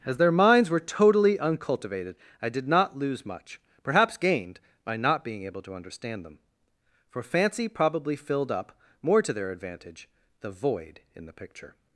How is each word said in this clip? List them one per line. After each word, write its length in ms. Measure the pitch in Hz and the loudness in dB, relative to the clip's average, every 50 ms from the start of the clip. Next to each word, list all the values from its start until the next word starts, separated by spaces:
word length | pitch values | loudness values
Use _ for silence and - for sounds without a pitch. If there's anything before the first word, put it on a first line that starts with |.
| _ | _
As 120 | 131 127 | -6 0
their 140 | 123 170 170 | 4 4 4
minds 380 | 165 180 196 220 240 240 233 165 | 6 6 6 8 8 6 4 4
were 100 | 165 165 | 0 -2
totally 580 | - - - - 208 214 208 208 202 202 202 - | -2 -4 2 6 6 6 6 6 4 4 2 2
uncultivated 760 | 147 156 160 156 - - 135 - - 101 98 95 90 92 87 _ - - - _ | 0 -2 -2 -2 -2 -4 -4 -4 -4 -8 -6 -6 -8 -10 -12 _ -20 -20 -14 _
I 80 | - 117 | -8 -6
did 180 | 117 135 127 | -4 -4 -2
not 300 | 135 160 180 190 - - | 2 2 2 2 2 -4
lose 280 | 139 143 139 135 - - | -6 -4 -4 -4 -6 -8
much, 360 | 104 92 82 _ - - - _ _ _ _ _ | -10 -12 -12 _ -20 -20 -20 _ _ _ _ _
perhaps 340 | 135 143 196 226 214 - | 2 4 4 4 4 0
gained, 420 | - 170 185 180 120 90 90 90 - _ _ _ _ _ | -2 0 0 0 0 -2 -8 -16 -20 _ _ _ _ _
by 140 | - 113 | -8 -6
not 260 | 110 117 139 160 143 _ | 0 0 0 0 0 _
being 200 | 117 110 104 95 | -10 -10 -8 -10
able 180 | 98 87 98 | -10 -10 -12
to 140 | 92 98 95 | -12 -10 -12
understand 500 | 90 87 92 - - - 117 113 101 85 | -12 -12 -14 -14 -12 -10 -10 -10 -10 -12
them; 140 | 80 76 _ _ _ _ _ _ _ _ _ _ _ _ _ _ _ | -14 -18 _ _ _ _ _ _ _ _ _ _ _ _ _ _ _
for 120 | _ 127 | _ -12
fancy 460 | 120 - - 170 196 214 - - 233 | -8 -2 0 0 0 0 -2 -4 -8
probably 480 | 220 _ - 156 156 156 160 143 151 147 | -6 _ 0 0 2 2 -2 -4 -4 -6
filled 360 | 139 - - 143 143 139 123 | -6 -4 -2 -2 -2 0 -2
up, 260 | 113 92 - - _ _ _ _ _ _ | -4 -6 -6 -8 _ _ _ _ _ _
more 200 | - 151 202 220 | 0 2 2 4
to 120 | 208 - 120 | 2 0 -4
their 180 | 104 98 95 | -4 -6 -6
advantage, 580 | 92 87 98 92 87 85 - 87 82 - - _ _ _ _ _ _ _ | -8 -8 -10 -12 -12 -12 -16 -18 -18 -18 -20 _ _ _ _ _ _ _
the 100 | - 107 | -14 -14
void 500 | 92 92 120 143 117 87 80 80 78 - _ _ _ | -10 -4 -2 -2 -2 -2 -6 -14 -20 -20 _ _ _
in 120 | 87 82 | -18 -18
the 80 | 80 - | -18 -16
picture. 420 | - 98 - _ - - - _ _ _ _ _ | -16 -18 -18 _ -20 -20 -20 _ _ _ _ _